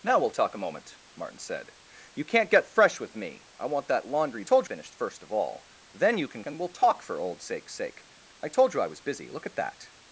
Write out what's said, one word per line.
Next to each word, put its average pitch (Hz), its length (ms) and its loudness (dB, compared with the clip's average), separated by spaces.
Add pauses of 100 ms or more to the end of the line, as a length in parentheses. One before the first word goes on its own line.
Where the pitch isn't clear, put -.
"Now 226 160 4
we'll 123 120 2
talk 107 240 0
a - 20 -8
moment," 82 400 -8 (180)
Martin 80 220 -10
said. 73 360 -10 (420)
"You 147 100 -6
can't 226 240 2
get 196 180 6
fresh - 320 6
with 104 160 -12
me. 87 320 -10 (120)
I 117 80 -6
want 143 220 -2
that 123 180 2
laundry 131 360 -2
told 254 260 4
finished - 300 -12
first - 280 -6
of 80 100 -10
all. 92 360 -2 (240)
Then 214 260 2
you 139 100 -4
can 110 160 -14
and 143 140 -10
we'll 175 100 -6
talk - 320 2
for 82 180 -6
old 90 220 -6
sake's - 340 -10
sake. - 300 -10 (380)
I 151 60 -6
told 254 260 4
you 131 60 0
I 87 60 2
was 78 140 -10
busy. 80 300 -8
Look - 160 -10
at - 80 -12
that." - 380 -8 (180)